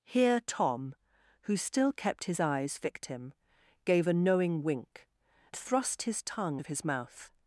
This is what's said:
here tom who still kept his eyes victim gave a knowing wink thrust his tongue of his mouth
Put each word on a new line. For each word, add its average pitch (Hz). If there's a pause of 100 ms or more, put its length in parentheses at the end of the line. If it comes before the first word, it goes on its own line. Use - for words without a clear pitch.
here 247
tom 135 (480)
who 208
still 269
kept -
his 175
eyes 143
victim 127 (500)
gave 175
a 175
knowing 175
wink 143 (460)
thrust -
his 226
tongue 156
of 131
his -
mouth 131 (140)